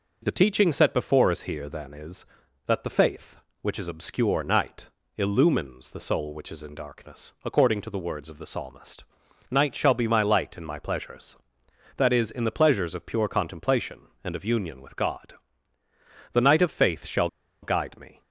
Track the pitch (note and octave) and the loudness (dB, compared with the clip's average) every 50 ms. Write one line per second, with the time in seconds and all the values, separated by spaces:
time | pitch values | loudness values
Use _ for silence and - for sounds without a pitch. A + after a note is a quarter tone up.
0 | _ _ _ _ - A2 - - G3 G#3+ G3+ - G#3 F3 C#3+ - D#3+ C3+ - B2+ | _ _ _ _ -4 -4 2 2 2 2 4 4 2 2 4 4 2 2 2 -2
1 | - - C#3 C3+ A#2 F#2 F2 - - - E2 D2 C#2+ D2 D2+ D#2 D2 C#2 C#2+ D2 | 0 2 4 4 4 4 2 0 -4 -6 -6 -6 -6 -8 -8 -8 -10 -10 -12 -12
2 | D2+ E2 F#2 - - _ - _ _ _ _ _ _ - A2+ - - A#2+ - - | -12 -10 -10 -12 -12 _ -20 _ _ _ _ _ _ -2 -2 -2 -2 -4 2 2
3 | F3+ G#2+ D2 - - - - - _ _ _ _ - G#2 G2 - F#2 F2 E2 D#2 | 2 2 2 -4 -16 -20 -20 -20 _ _ _ _ -4 -4 -2 -2 -6 -6 -6 -6
4 | - - - - A#2+ G#2+ F#2 D#2+ D2 D#2 G#2 G#2+ D2 - - - - - _ _ | -10 -8 -2 0 2 2 2 0 0 2 2 0 0 -2 -10 -20 -20 -20 _ _
5 | _ _ _ - G2+ G2+ G2+ A#2 C#3+ F3 D3 G2 D2+ C2+ B1+ B1+ - - - F#2 | _ _ _ -2 -2 0 4 4 4 4 4 2 -2 -4 -12 -16 -18 -14 -10 -8
6 | - - G#2 E2 D2+ D2+ D2+ D2+ - - E2 D#2 D2+ D2 D2+ D2+ D2+ D2 C#2 - | -4 -2 -2 -2 -2 -6 -8 -10 -10 -10 -12 -10 -10 -12 -10 -12 -12 -12 -14 -18
7 | - D2+ D2 - - - _ _ _ A2+ - - C3+ A#2+ A2 G#2 - - F#2+ G2 | -20 -18 -12 -10 -10 -12 _ _ _ 0 2 4 4 4 2 -2 -4 -6 -8 -6
8 | E2+ F2 D#2 D2+ - D#2 D#2 D2 D#2 - - F#2+ C#2 C2 - B1+ - - - - | -4 -4 -6 -6 -10 -12 -14 -10 -8 -6 -6 -6 -8 -8 -14 -16 -16 -16 -16 -16
9 | - _ _ _ _ _ _ _ _ _ B2+ C3+ D3 C#3+ - - - C#3+ B2 A#2 | -20 _ _ _ _ _ _ _ _ _ 2 2 2 2 0 2 2 2 4 4
10 | A#2 A2 A2+ A2 G#2 G#2 G#2+ F#2+ D2+ - - - E2 D#2 D2+ D2+ - - F2+ D#2 | 2 2 2 2 4 4 4 2 2 -2 -10 -12 -10 -8 -8 -8 -4 -4 -4 -4
11 | - - D2 - - - - _ _ _ _ _ _ _ _ _ _ - _ - | -4 -10 -14 -12 -12 -14 -14 _ _ _ _ _ _ _ _ _ _ -20 _ 0
12 | C3+ B2 B2 A#2+ A#2 G#2+ - A#2+ A#2 A2+ - - D#3 D#3 B2+ G2+ F2+ E2 F2 E2+ | 2 4 4 2 0 0 -2 -2 -2 -2 2 4 4 4 4 2 0 -2 -4 -8
13 | _ - - A2+ G#2+ G2+ - G#2+ F2 D#2+ F#2 E2 - - C3+ B2 - - - A#1 | _ -4 -2 -2 -2 2 0 0 0 0 -6 -6 0 0 0 0 -2 -6 -12 -16
14 | - _ _ _ _ F#2 E2 D#2 E2+ G#2+ A#2+ A2+ F#2+ E2 C2+ C2 C2+ - - - | -20 _ _ _ _ -6 -6 -4 -2 0 0 0 -2 -4 -8 -10 -16 -16 -4 -2
15 | G#2+ E2+ C#2 - - - - - _ _ _ _ _ _ _ _ _ _ _ _ | -2 -2 -2 -6 -14 -20 -20 -20 _ _ _ _ _ _ _ _ _ _ _ _
16 | _ _ - - - - _ A#2+ A#2+ C#3 D#3 D#3 F3+ E3 - - B2+ F#2+ E2 - | _ _ -20 -20 -20 -2 _ 4 6 6 6 6 2 0 2 2 2 2 2 -2
17 | - - - - F2 E2+ _ _ _ _ _ _ - - F#2+ F2 D2+ C#2+ - - | -8 -4 0 0 0 0 _ _ _ _ _ _ -4 -2 0 0 0 -4 -10 -16
18 | - - - _ _ _ | -20 -20 -20 _ _ _